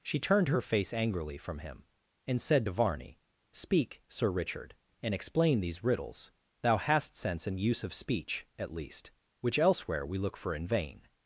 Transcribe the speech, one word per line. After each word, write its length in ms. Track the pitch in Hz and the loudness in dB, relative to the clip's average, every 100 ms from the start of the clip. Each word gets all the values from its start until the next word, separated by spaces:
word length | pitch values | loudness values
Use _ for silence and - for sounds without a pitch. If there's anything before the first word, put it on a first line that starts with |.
She 160 | - 143 | -4 -4
turned 280 | - 202 170 | 2 4 4
her 140 | 135 | 0
face 320 | - 110 95 | 2 0 2
angrily 440 | 117 113 90 76 71 | 0 0 0 -4 -6
from 220 | - 73 | -8 -8
him, 260 | 78 58 _ _ _ _ | -8 -12 _ _ _ _
and 160 | - 123 | -4 -2
said 240 | - 147 | 2 2
to 60 | 104 | 2
Varney, 480 | 90 110 71 62 - _ _ _ | 2 2 0 -8 -18 _ _ _
"Speak, 520 | - - 180 117 - _ | -6 2 2 2 -6 _
Sir 240 | - 107 | -2 0
Richard, 440 | 90 80 - - - _ _ | 0 -2 -6 -12 -20 _ _
and 100 | 113 | -4
explain 480 | 98 - 156 165 123 | -2 0 2 4 4
these 220 | 90 80 | 0 -2
riddles 480 | 117 135 64 - - _ _ _ | 0 0 -2 -8 -10 _ _ _
thou 160 | 120 107 | 2 2
hast 400 | - 151 - - | 4 2 0 -4
sense 300 | 101 85 - | -2 -2 -4
and 120 | 92 | 0
use 240 | 107 120 | 0 0
of 100 | 95 | -2
speech, 540 | - - 98 - - - - | -4 -2 -4 -2 -8 -8 -10
at 160 | 101 | -6
least, 380 | 82 71 - - _ _ _ | -6 -6 -8 -8 _ _ _
which 160 | 120 139 | -2 4
elsewhere 460 | 170 185 - 78 | 4 4 0 -4
we 140 | 71 98 | -2 -2
look 180 | 98 - | -2 -4
for 160 | 92 | -4
in 120 | 78 87 | -4 0
vain." 400 | 113 73 52 - _ | 0 -2 -10 -20 _